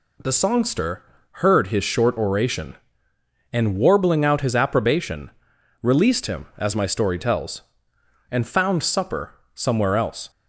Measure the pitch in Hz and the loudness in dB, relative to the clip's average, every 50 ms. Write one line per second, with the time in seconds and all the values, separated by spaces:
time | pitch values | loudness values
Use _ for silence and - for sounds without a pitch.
0 | _ _ _ _ - 135 127 - - 196 233 247 226 - - - 78 82 90 - | _ _ _ _ -6 -4 -2 0 0 0 0 0 -2 -2 -4 -4 -4 -4 -6 -8
1 | _ _ _ _ _ _ _ - - 190 196 151 101 95 110 101 92 - - - | _ _ _ _ _ _ _ 0 2 4 4 4 4 2 0 -2 -2 0 0 2
2 | 117 120 120 113 110 98 95 101 113 127 - - 80 67 65 - _ _ _ _ | 2 2 2 0 -2 0 0 0 0 -2 -2 -6 -8 -10 -14 -20 _ _ _ _
3 | _ _ _ _ _ _ _ _ _ _ - 120 113 107 95 95 113 165 196 202 | _ _ _ _ _ _ _ _ _ _ -2 0 0 0 0 2 4 4 4 4
4 | 185 175 165 151 147 147 147 143 139 127 113 120 131 - - 135 104 117 139 170 | 4 2 2 2 2 2 0 0 0 -2 0 0 0 2 0 0 2 2 0 0
5 | - - 82 73 69 - _ _ _ _ _ _ _ _ _ _ - 117 131 147 | -2 -6 -10 -10 -12 -16 _ _ _ _ _ _ _ _ _ _ 0 2 4 4
6 | 196 247 247 - - - 92 73 71 - _ - - 104 101 110 101 95 - - | 4 4 2 0 -4 -6 -8 -8 -8 -16 _ -4 -4 -2 0 -2 -2 -2 0 0
7 | 110 95 90 87 - 120 110 80 71 - - - _ _ _ _ _ _ _ _ | 0 0 -2 -2 -2 -2 -2 -2 -4 -10 -12 -16 _ _ _ _ _ _ _ _
8 | _ _ _ _ _ _ 123 123 120 - - 185 185 196 190 160 - - - - | _ _ _ _ _ _ -4 -4 -4 0 -2 -2 0 0 -2 -2 -2 -2 -2 -4
9 | - - - 73 71 - - _ _ _ _ - - 131 117 110 104 95 98 110 | -4 -4 -6 -8 -8 -10 -16 _ _ _ _ -6 -2 -2 0 0 2 2 2 0
10 | 110 87 - - - - _ _ _ | 0 -2 -6 -12 -18 -18 _ _ _